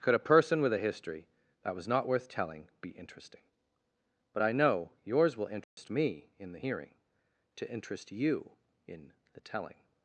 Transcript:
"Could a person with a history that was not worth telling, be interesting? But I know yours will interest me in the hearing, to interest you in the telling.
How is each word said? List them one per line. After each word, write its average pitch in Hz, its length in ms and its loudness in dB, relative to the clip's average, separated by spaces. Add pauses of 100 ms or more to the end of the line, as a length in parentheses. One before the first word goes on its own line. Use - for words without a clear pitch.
"Could 123 140 4
a 110 40 2
person 156 420 6
with 127 120 4
a 101 60 2
history 87 480 -4 (340)
that 92 140 -4
was 90 120 -8
not 123 200 2
worth 127 200 0
telling, 80 420 -6 (120)
be 90 80 -10
interesting? - 520 -18 (920)
But 107 100 2
I 110 120 4
know 120 400 2 (100)
yours 139 340 2
will 107 100 -4
interest - 440 -10
me 110 380 -2 (100)
in 90 140 -12
the 87 80 -14
hearing, 101 380 -6 (600)
to - 160 -8
interest 104 400 -8
you 120 400 -2 (340)
in 80 280 -16 (180)
the - 80 -20
telling. - 460 -10 (180)